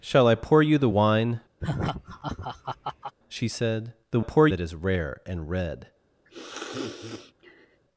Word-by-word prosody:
"Shall 135 Hz, -4 st, +6 dB
I 115 Hz, -, +7 dB
pour 155 Hz, +8 st, +5 dB
you 155 Hz, 0 st, +5 dB
the 130 Hz, -4 st, +4 dB
wine," 110 Hz, +2 st, +3 dB, 1.9 s
she 115 Hz, -, -4 dB
said, 115 Hz, 0 st, -3 dB, 0.2 s
"The 120 Hz, -, +2 dB
pour 155 Hz, +8 st, +5 dB
that 90 Hz, -, -1 dB
is 85 Hz, 0 st, -6 dB
rare 85 Hz, -2 st, -3 dB
and 85 Hz, -4 st, -8 dB
red? 90 Hz, -3 st, -5 dB
110 Hz, 115 wpm, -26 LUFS, 90-120 Hz, 1.9 s, I